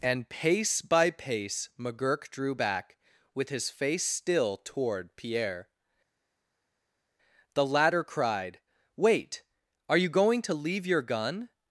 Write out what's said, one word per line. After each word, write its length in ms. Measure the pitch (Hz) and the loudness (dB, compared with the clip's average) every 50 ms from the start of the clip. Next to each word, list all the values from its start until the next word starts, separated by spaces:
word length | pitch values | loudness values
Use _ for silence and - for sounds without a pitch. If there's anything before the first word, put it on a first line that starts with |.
And 280 | - 127 127 127 117 _ | 2 0 0 0 -4 _
pace 520 | - - - 160 175 214 214 - - - | -12 -2 2 2 2 2 2 0 -2 -2
by 300 | - - 165 165 165 175 | 0 4 4 4 4 4
pace 580 | 165 - - 135 120 107 101 101 - - - - _ - | 0 -4 -6 -4 -4 -4 -4 -4 -6 -8 -8 -10 _ -8
McGurk 500 | 120 123 120 113 131 131 147 147 - - | -8 -8 -4 -2 0 -2 -2 -2 -6 -16
drew 260 | - - 135 135 135 | -8 -4 -4 -4 -2
back, 420 | 117 120 104 98 92 - _ _ _ _ _ _ _ _ _ _ | 0 0 0 0 -2 -6 _ _ _ _ _ _ _ _ _ _
with 160 | 131 131 - | -6 -4 -4
his 200 | 143 123 - - | -4 -6 -6 -6
face 340 | - - 143 143 160 185 - | -4 -2 -2 -2 0 -2 -2
still 520 | - - - _ 175 180 160 123 104 98 | -4 -4 -4 _ 0 2 2 2 0 -2
toward 600 | - _ - - 139 131 117 104 95 90 85 _ | -6 _ -10 -6 -4 -2 -2 -2 -4 -8 -12 _
Pierre. 520 | - - 117 113 117 113 98 92 87 95 _ _ _ _ _ _ _ _ _ _ _ _ _ _ _ _ _ _ _ _ _ _ _ _ _ _ _ _ _ _ _ _ _ _ _ _ _ _ | -14 -8 -4 -4 -2 -2 -2 -6 -8 -12 _ _ _ _ _ _ _ _ _ _ _ _ _ _ _ _ _ _ _ _ _ _ _ _ _ _ _ _ _ _ _ _ _ _ _ _ _ _
The 100 | 143 139 | 0 0
latter 400 | 135 139 143 151 165 175 175 156 | 2 4 4 4 6 4 2 -2
cried: 560 | - - 156 131 113 107 98 92 92 90 _ _ _ _ _ _ _ _ | -2 -2 -2 0 0 0 -2 -4 -8 -12 _ _ _ _ _ _ _ _
"Wait. 460 | - 175 226 214 139 - _ - - _ _ _ _ _ _ _ _ _ - | 2 4 4 4 2 0 _ -14 -16 _ _ _ _ _ _ _ _ _ 2
Are 80 | 151 | 2
you 120 | 175 185 175 | 2 2 4
going 340 | 151 190 196 220 240 247 | 4 4 4 4 2 0
to 100 | 220 - 170 | -2 -4 -6
leave 300 | 151 147 165 185 208 175 | -4 -2 -4 -4 -4 -2
your 180 | 180 180 156 | 0 0 0
gun?" 460 | 127 120 123 110 110 123 165 208 240 - _ _ _ _ | 0 -2 -4 -2 -2 -4 -4 -6 -10 -14 _ _ _ _